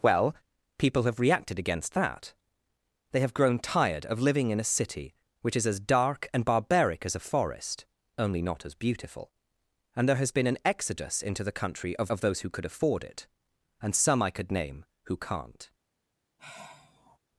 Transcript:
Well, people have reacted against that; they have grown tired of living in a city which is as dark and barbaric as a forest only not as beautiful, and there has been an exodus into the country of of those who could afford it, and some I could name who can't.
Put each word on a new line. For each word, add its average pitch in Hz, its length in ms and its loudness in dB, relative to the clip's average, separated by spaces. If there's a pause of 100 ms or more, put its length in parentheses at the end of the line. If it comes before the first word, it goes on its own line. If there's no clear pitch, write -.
Well, 107 340 4 (420)
people 131 260 4
have 117 160 2
reacted 123 400 2
against 87 340 -2
that; 98 420 -4 (800)
they 135 80 2
have 131 160 0
grown 123 240 4
tired 95 460 0
of 113 160 -2
living 139 280 2
in 104 80 0
a 110 160 -2
city - 400 -4 (280)
which 117 160 0
is 110 80 0
as 101 120 2
dark 127 540 2
and 117 140 0
barbaric 113 580 2
as - 100 -4
a 92 120 -6
forest - 600 -2 (320)
only 98 240 0
not 87 240 -4
as 73 80 -10
beautiful, - 580 -6 (640)
and 123 120 2
there 135 120 4
has 135 120 0
been 127 160 2
an 127 160 0
exodus - 580 -2
into 101 220 -4
the 101 140 -4
country 90 400 -4
of 104 140 -2
of 101 140 -2
those 98 180 2
who 90 100 -6
could 87 160 -8
afford 113 380 -2
it, - 220 -16 (560)
and 107 120 0
some 135 260 2
I 95 120 0
could 92 180 -8
name 76 340 -4 (200)
who 92 120 -2
can't. - 540 -8 (1700)